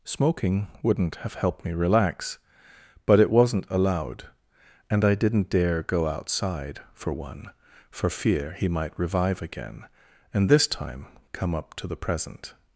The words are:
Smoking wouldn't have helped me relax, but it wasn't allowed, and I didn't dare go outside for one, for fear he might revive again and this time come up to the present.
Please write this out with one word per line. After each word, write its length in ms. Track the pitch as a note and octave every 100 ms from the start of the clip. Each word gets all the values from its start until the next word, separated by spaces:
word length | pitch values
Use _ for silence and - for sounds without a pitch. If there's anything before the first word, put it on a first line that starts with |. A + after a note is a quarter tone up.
Smoking 640 | - - C#3+ E3+ F2+ G2 G2+ -
wouldn't 320 | B2 G2 E2+ -
have 180 | B2
helped 300 | - F#2 -
me 80 | E2+
relax, 680 | E2+ F2 A2 F#2 - - - _ _ - - - -
but 140 | - G2+
it 120 | F#2+
wasn't 380 | A#2 A#2+ G#2 -
allowed, 560 | F#2+ F#2+ F2 C2+ - - _ _ _ _ _ _
and 160 | G#2
I 100 | G#2
didn't 340 | G2+ G#2+ A2+ F#2
dare 340 | F#2 F2 E2
go 240 | - F2 D#2+
outside 760 | D2+ - - G2 E2 C#2+ C#2 -
for 200 | _ -
one, 380 | C#2+ C#2+ C#2+ - _ _ - _
for 180 | - F2+
fear 440 | - A2+ D#2+ C#2+
he 160 | F2 F#2+
might 300 | E2+ D#2+ -
revive 440 | F2 F#2 F#2 F#2
again 420 | E2+ - A1 A1+ - _ _ _ _
and 160 | G#2 G2
this 180 | D3 -
time 400 | - C#2 B1+ - - _
come 240 | - F2+
up 180 | D#2+ -
to 120 | - F2
the 80 |
present. 580 | - - E2 - - - - _